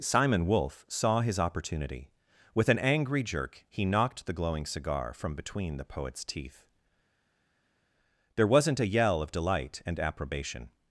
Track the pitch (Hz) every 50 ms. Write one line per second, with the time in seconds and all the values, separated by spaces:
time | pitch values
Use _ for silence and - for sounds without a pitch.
0 | - - - 117 139 139 117 90 85 87 110 101 69 69 - - - _ - -
1 | - 113 110 117 117 120 98 98 85 87 - 87 - - - 78 71 67 65 62
2 | 65 _ _ _ _ _ _ _ - _ _ 113 110 - 120 - - 131 143 156
3 | 147 127 139 143 123 - - 76 67 - - - _ _ - - 101 95 98 107
4 | 117 127 - - - - 87 90 85 82 80 76 73 - - 80 67 80 73 69
5 | 62 58 - - - 87 76 71 - - - 101 95 85 73 67 67 _ - 73
6 | 69 65 - - - - - 78 67 65 - - _ _ _ _ _ _ _ _
7 | _ _ _ _ _ _ _ _ _ _ _ _ _ _ _ _ _ _ _ _
8 | _ _ _ _ _ _ _ - 110 101 123 147 143 147 139 135 123 98 98 113
9 | 117 107 90 78 78 76 - 85 82 90 95 80 67 71 - - - 90 85 80
10 | 80 78 - - 73 69 73 71 69 - - - 60 64 _ _ _ _